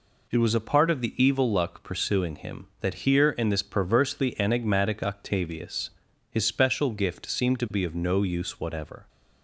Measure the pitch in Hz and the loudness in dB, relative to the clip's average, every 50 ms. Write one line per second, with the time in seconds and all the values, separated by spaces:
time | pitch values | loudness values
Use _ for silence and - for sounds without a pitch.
0 | _ _ _ _ _ _ - 120 117 113 110 113 - - - 143 160 170 160 131 | _ _ _ _ _ _ 2 2 2 4 2 0 0 2 4 4 4 4 2 -2
1 | 120 110 - - 127 135 135 135 131 117 104 92 85 85 - - _ - 90 - | -2 -6 0 2 2 2 4 2 2 2 2 2 0 0 -4 -16 _ -8 -6 -4
2 | - - 104 95 90 82 76 - - - - 92 - - _ _ - 95 87 - | 0 2 2 2 2 0 -4 -6 -8 -10 -10 -10 -14 -18 _ _ -4 -4 -4 0
3 | - 135 135 139 147 151 - - 117 107 101 98 - - - 104 92 90 110 123 | 0 2 4 4 4 2 2 0 0 0 0 0 -2 -2 -2 -2 0 2 2 2
4 | 139 - - - 135 127 - - 101 101 117 123 117 107 98 98 101 104 101 - | 2 0 0 -2 -2 -2 0 0 0 2 0 0 0 0 2 2 2 0 -2 -2
5 | - 101 98 - - - 107 95 87 80 82 80 - - - - - - _ _ | -4 -6 -6 -6 -6 -2 -2 -2 0 -2 -4 -8 -10 -8 -8 -8 -8 -10 _ _
6 | _ _ _ _ _ _ _ 110 - - - - 131 131 - - 151 131 107 101 | _ _ _ _ _ _ _ -2 -2 -2 0 2 0 0 2 -2 -2 -2 0 0
7 | 98 90 - - - - - - 123 123 131 123 127 110 - 101 92 85 82 85 | -2 -2 -2 -6 -10 -8 -4 -2 0 0 0 0 -2 -2 0 0 0 0 -2 -2
8 | 85 87 92 98 104 92 87 87 87 - - - 85 82 78 78 76 - 80 - | 0 2 2 2 2 0 0 -2 -4 -6 -6 -6 -6 -4 -4 -6 -8 -8 -12 -18
9 | - _ _ _ _ _ _ _ | -18 _ _ _ _ _ _ _